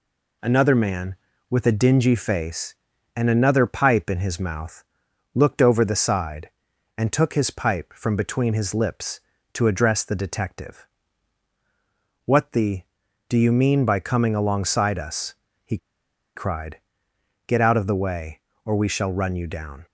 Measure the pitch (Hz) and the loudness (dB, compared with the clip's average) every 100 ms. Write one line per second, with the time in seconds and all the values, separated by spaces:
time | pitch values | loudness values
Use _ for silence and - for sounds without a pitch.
0 | _ _ _ _ 110 127 139 127 104 92 | _ _ _ _ 0 2 4 4 2 -2
1 | 92 92 _ _ _ 123 120 104 127 135 | -6 -10 _ _ _ 0 2 2 4 4
2 | 120 117 - 92 80 - - _ _ _ | 4 0 0 -4 -4 -10 -12 _ _ _
3 | _ - 117 117 131 135 120 - 139 113 | _ -4 0 4 4 4 0 2 2 2
4 | - 90 98 85 90 78 82 - _ _ | 0 -4 -4 -4 -6 -6 -10 -16 _ _
5 | _ _ _ 120 143 - 123 113 104 104 | _ _ _ 0 0 4 4 4 2 0
6 | - 98 80 76 82 _ _ _ _ - | 0 -2 -4 -10 -14 _ _ _ _ -6
7 | 113 - 156 147 131 - 120 92 - - | -4 0 0 0 -2 -2 -2 -2 -8 -8
8 | 113 101 101 - 120 110 98 110 104 - | -4 -2 -2 -2 -2 -2 -2 -2 -4 -4
9 | - - _ _ _ - 113 92 117 110 | -14 -14 _ _ _ 0 0 2 2 0
10 | - 95 98 - 95 - - - _ _ | -4 -6 -4 -6 -8 -8 -16 -16 _ _
11 | _ _ _ _ _ _ _ _ _ _ | _ _ _ _ _ _ _ _ _ _
12 | _ _ - 143 - 120 107 92 _ _ | _ _ 2 2 2 -2 -2 -4 _ _
13 | _ _ _ 120 117 120 135 143 117 98 | _ _ _ 2 4 4 4 4 2 0
14 | - 123 117 107 104 101 95 - 104 90 | 0 0 0 0 0 0 -2 0 0 -2
15 | 80 - - - _ _ _ 101 _ _ | -8 -10 -12 -16 _ _ _ -8 _ _
16 | _ _ _ - 98 80 78 - _ _ | _ _ _ -10 -6 -6 -10 -16 _ _
17 | _ _ _ _ - 117 113 117 98 98 | _ _ _ _ -2 2 4 2 0 -2
18 | 95 87 80 78 _ _ - 104 104 - | -2 -4 -8 -14 _ _ -4 -2 0 -2
19 | 98 92 95 92 85 82 78 69 85 | -4 -2 -2 -4 -6 -8 -12 -16 -18